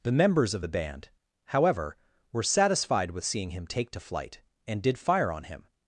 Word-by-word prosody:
The 120 - -1
members 155 - +5
of 105 -4 -5
the 90 - -6
band, 75 -4 -6 0.4
however, 75 -1 +2 0.3
were 115 -1 -2
satisfied 195 - +3
with 90 0 -8
seeing 95 -5 -2
him 90 -1 -10
take 120 +8 -4
to - - -10
flight, - - -9 0.3
and 105 -2 -5
did 130 -1 +2
fire 175 - +2
on 80 -1 -8
him. - - -15
105 Hz, 195 wpm, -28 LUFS, 85-130 Hz, 0.4 s, members